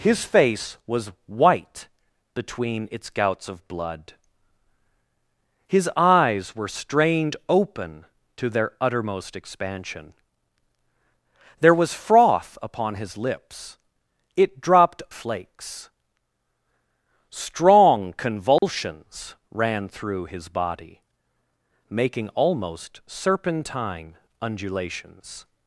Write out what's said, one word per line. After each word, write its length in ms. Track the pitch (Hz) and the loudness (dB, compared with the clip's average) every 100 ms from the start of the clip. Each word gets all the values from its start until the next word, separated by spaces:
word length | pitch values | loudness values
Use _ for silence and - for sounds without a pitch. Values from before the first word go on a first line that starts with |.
His 240 | 208 233 | 2 0
face 520 | - 208 131 107 - - - | 2 4 4 0 -10 -14 -4
was 240 | 117 107 - - | -4 -4 -16 -16
white 600 | 107 165 123 - - - _ _ _ _ | 2 4 4 -4 -20 -20 _ _ _ _
between 560 | - 120 - 120 113 107 | -10 -8 -6 -4 -4 -6
its 200 | 113 - | -10 -8
gouts 400 | - 101 92 - | 0 0 0 -10
of 180 | 90 _ | -14 _
blood; 460 | 87 85 80 78 _ _ _ _ _ _ _ _ _ _ _ _ _ _ _ _ | -8 -8 -8 -16 _ _ _ _ _ _ _ _ _ _ _ _ _ _ _ _
his 220 | 190 170 - | 0 2 2
eyes 580 | 180 180 135 101 92 110 | 6 6 4 0 -6 -8
were 140 | 101 | -8
strained 680 | - - 143 160 165 156 151 - | -8 -2 2 2 2 -2 -6 0
open 560 | 180 202 - 87 78 - _ _ - | 2 2 -6 -12 -12 -20 _ _ -8
to 100 | 123 | -4
their 240 | 110 110 _ | -2 -4 _
uttermost 560 | 131 120 107 95 - 95 | -2 -2 -4 -8 -10 -16
expansion. 760 | - - 95 95 90 87 78 _ _ _ _ _ _ _ _ _ _ _ _ _ - _ | -16 -10 -8 -8 -10 -14 -16 _ _ _ _ _ _ _ _ _ _ _ _ _ -20 _
There 140 | 160 | 4
was 280 | 170 170 - | 6 2 -2
froth 560 | - 226 233 92 - - | 4 6 6 2 -2 -16
upon 340 | 110 - 110 98 | -14 -6 -6 -4
his 220 | 101 101 | -10 -6
lips; 600 | 123 98 _ - - - _ _ _ _ _ - | -6 -6 _ -18 -18 -20 _ _ _ _ _ 0
it 240 | 190 - | 0 0
dropped 420 | - 180 175 - - | 4 6 6 2 -18
flakes. 760 | - 117 104 - _ - - - _ _ _ _ _ _ _ _ _ _ _ _ _ _ | -12 -8 -8 -10 _ -16 -16 -18 _ _ _ _ _ _ _ _ _ _ _ _ _ _
Strong 840 | - - - 175 208 185 113 92 | -14 -12 4 6 8 8 4 -2
convulsions 1200 | - 123 107 95 147 196 - 98 78 _ - - - _ | -6 -4 -2 2 4 2 -4 -8 -10 _ -18 -18 -20 _
ran 340 | 101 113 107 95 | -4 -2 -2 -6
through 380 | - 107 95 | -8 -6 -6
his 240 | 85 90 85 | -8 -12 -8
body, 540 | 87 87 85 82 85 _ _ _ _ _ _ _ _ _ | -4 -4 -6 -14 -20 _ _ _ _ _ _ _ _ _
making 420 | 104 127 120 107 | -4 -4 -4 -6
almost 680 | 117 156 156 90 82 - - _ | 0 0 0 -6 -10 -16 -20 _
serpentine 1120 | - 190 190 180 160 151 131 110 87 80 82 _ _ | -6 -2 -2 -2 -6 -6 -8 -6 -8 -14 -20 _ _
undulations. 1080 | 117 104 98 95 90 - 82 87 - - - _ | -8 -6 -6 -6 -6 -10 -16 -20 -20 -20 -20 _